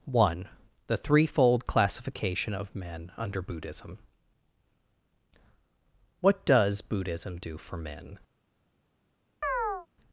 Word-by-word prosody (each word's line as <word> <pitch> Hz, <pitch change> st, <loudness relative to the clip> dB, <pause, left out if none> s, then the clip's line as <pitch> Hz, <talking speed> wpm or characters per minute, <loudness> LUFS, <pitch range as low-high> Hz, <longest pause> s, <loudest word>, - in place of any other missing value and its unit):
One, 105 Hz, -, +2 dB, 0.4 s
The -, -, +1 dB
Threefold 135 Hz, -5 st, +4 dB
Classification 100 Hz, +1 st, +1 dB
of 100 Hz, +1 st, -8 dB
Men 85 Hz, -3 st, -10 dB
Under 100 Hz, -4 st, -4 dB
Buddhism 85 Hz, -3 st, -9 dB, 2.2 s
"What 195 Hz, +1 st, +4 dB
does 100 Hz, -8 st, +5 dB
Buddhism 90 Hz, -3 st, -3 dB
do 80 Hz, -3 st, -10 dB
for 85 Hz, +2 st, -10 dB
men?" 80 Hz, +4 st, -11 dB
100 Hz, 85 wpm, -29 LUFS, 85-115 Hz, 2.2 s, does